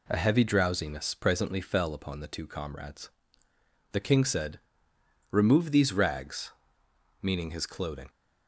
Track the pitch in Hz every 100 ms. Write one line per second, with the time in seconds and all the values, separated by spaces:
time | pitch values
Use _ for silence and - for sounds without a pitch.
0 | _ 82 104 110 110 101 90 90 76 73
1 | - - 98 90 107 95 - 95 85 73
2 | - 71 76 - 78 73 73 71 76 -
3 | - _ _ _ _ _ _ _ _ 101
4 | - 135 131 90 78 - _ _ _ _
5 | _ _ _ 101 104 143 165 143 135 98
6 | 90 67 69 - - _ _ _ _ _
7 | _ _ 95 90 82 82 - - 87 76
8 | - _ _ _